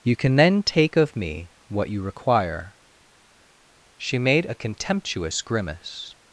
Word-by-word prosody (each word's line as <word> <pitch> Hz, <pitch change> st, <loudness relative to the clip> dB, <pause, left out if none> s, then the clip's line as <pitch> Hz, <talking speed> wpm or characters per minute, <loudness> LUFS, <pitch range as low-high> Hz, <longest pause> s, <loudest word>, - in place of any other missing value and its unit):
You 120 Hz, -1 st, +2 dB
can 130 Hz, +2 st, +1 dB
then 180 Hz, +8 st, +6 dB
take 160 Hz, -3 st, +3 dB
of 155 Hz, -2 st, +3 dB
me 80 Hz, 0 st, -8 dB, 0.2 s
what 105 Hz, -1 st, -4 dB
you 105 Hz, -1 st, -5 dB
require." 95 Hz, 0 st, -2 dB, 1.2 s
She 130 Hz, -, -3 dB
made 130 Hz, +6 st, +3 dB
a -, -, -7 dB
contemptuous 110 Hz, -, -4 dB
grimace. 90 Hz, -7 st, -7 dB
120 Hz, 135 wpm, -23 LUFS, 95-155 Hz, 1.2 s, then